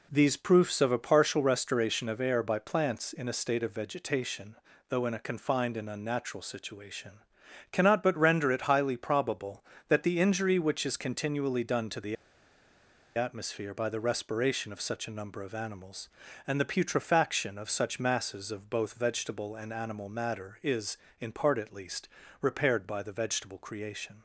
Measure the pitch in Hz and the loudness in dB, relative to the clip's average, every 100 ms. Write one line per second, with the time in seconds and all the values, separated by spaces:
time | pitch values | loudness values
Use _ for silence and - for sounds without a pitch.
0 | _ 139 147 - - 180 175 - 135 120 | _ 4 4 4 6 6 6 4 4 4
1 | - 151 151 156 135 127 - 123 113 - | 6 6 6 4 2 2 0 0 2 0
2 | 117 110 127 123 110 107 - 165 147 110 | -4 -2 0 0 0 -2 0 0 0 -2
3 | - - 123 - - 117 117 104 104 175 | -8 -6 -6 -4 -2 -2 -2 -4 -8 -8
4 | - 139 123 - 101 113 _ - _ 127 | -2 -2 -2 -8 -12 -18 _ -20 _ -2
5 | 120 113 - 117 - 131 123 113 107 104 | -2 -4 -8 -6 -2 0 0 -4 -8 -8
6 | 107 120 - 98 - 101 - 101 101 - | -4 -4 -6 -10 -12 -12 -12 -14 -12 -14
7 | - 104 _ _ - - - - 185 208 | -14 -20 _ _ -20 -20 -4 4 6 8
8 | 190 170 160 165 143 127 - 139 139 123 | 4 6 4 6 2 2 4 4 4 -2
9 | - 143 120 104 101 101 _ - _ 156 | 2 2 2 -4 -6 -10 _ -20 _ 4
10 | 175 175 196 190 190 185 156 147 139 - | 4 4 4 4 2 4 2 0 -4 -4
11 | 135 120 151 147 139 123 117 120 110 113 | -4 -2 -2 -2 0 0 0 0 0 -6
12 | 107 110 _ _ _ _ _ _ _ _ | -6 -8 _ _ _ _ _ _ _ _
13 | _ 117 123 113 110 - 101 98 110 110 | _ -4 -4 -6 -10 -8 -8 -4 -4 0
14 | 113 117 - 110 131 127 110 101 - 113 | 0 0 -2 0 2 0 -6 -8 -6 -6
15 | - 107 104 101 98 110 113 98 95 98 | -6 -8 -8 -10 -8 -6 -6 -8 -14 -16
16 | - _ - - - 139 135 - 175 139 | -16 _ -20 -14 -4 -2 0 0 0 -2
17 | - 165 156 - 98 101 110 - 120 - | 4 2 4 -2 -6 -10 -8 -2 -2 0
18 | 127 123 - 101 95 104 101 117 107 - | 0 0 -2 -10 -8 -10 -4 -2 -2 0
19 | 120 117 - 107 104 110 110 113 113 104 | -2 -2 -6 -6 -8 -8 -8 -6 -6 -8
20 | 101 110 117 104 95 - 151 120 98 - | -8 -4 -4 -4 -8 -6 -2 -2 -4 -12
21 | - _ 117 - 147 127 107 101 90 - | -18 _ -10 0 2 2 -4 -12 -12 -12
22 | - - - - 139 - 147 113 95 104 | -14 -20 -20 -4 -4 2 2 2 -2 -6
23 | 101 95 110 - 98 92 - 107 104 101 | -6 -4 -2 -4 -6 -16 -12 -8 -8 -10
24 | - 107 | -12 -14